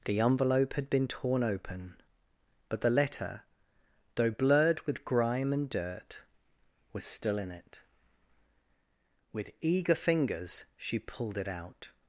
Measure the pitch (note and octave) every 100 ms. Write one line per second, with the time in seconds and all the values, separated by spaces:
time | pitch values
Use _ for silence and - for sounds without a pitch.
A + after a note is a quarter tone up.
0 | - G#2 A#2 C3 C3+ C3 C3+ - C3+ C3+
1 | C3+ - B2+ B2+ A#2 G2 - F#2 F#2 -
2 | _ _ _ _ _ _ _ G#2+ A#2+ B2
3 | C#3+ - F#2+ G2+ _ _ _ _ _ _
4 | _ - A#2 A2 C3+ D3 D#3+ D#3+ - C3
5 | - B2 A#2 B2+ C3+ C#3+ C#3 F#2+ F2 F#2
6 | - - - _ _ _ _ _ _ G2+
7 | - - A#2 G#2 F#2 F2 _ - _ _
8 | _ _ _ _ _ _ _ _ _ _
9 | _ _ _ A2 G2+ _ D#3+ F#3 E3+ E3
10 | - E3 C3 E2+ F2 - - _ - A2+
11 | - - A2+ G2+ G2 F2+ F2 - - _